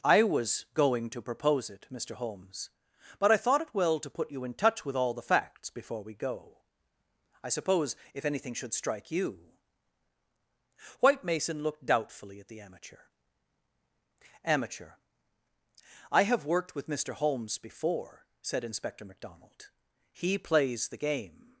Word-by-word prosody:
"I 215 - +9
was 120 - +2
going 125 -6 +3
to 120 - -7
propose 135 +3 +1
it, 100 0 -17
Mister 125 -2 -6
Holmes; 100 -6 -8 0.5
but 205 +2 +7
I 220 - +9
thought 260 +8 +4
it 320 -8 -10
well 165 -5 +3
to 145 - -8
put - - -5
you 135 -3 -6
in 125 -1 -6
touch 225 +2 +4
with 140 -2 -5
all 125 -2 +2
the 120 - -9
facts - - +1
before 115 -2 -8
we 110 +1 -13
go. - - -7 0.8
I - - -6
suppose 170 -9 +2 0.2
if 140 - -7
anything 140 -4 -2
should 120 -1 -5
strike 105 - -2
you" 180 +4 -4 1.4
White 275 -1 +7
Mason 165 -2 -1
looked 155 0 -4
doubtfully 100 -3 0
at 100 - -20
the 110 -1 -14
amateur 95 -3 -18 1.3
amateur. - - -1 1.2
"I - - +8
have 225 -7 +1
worked 180 +2 0
with 140 - -7
Mister 145 -2 -2
Holmes 130 -7 -1
before," - - -4 0.2
said - - -2
Inspector 110 -2 -6
MacDonald. 95 -1 -17 0.4
"He 190 +3 -1
plays 135 - +2
the - - -11
game." 150 - -4
140 Hz, 150 wpm, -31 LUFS, 115-170 Hz, 1.4 s, I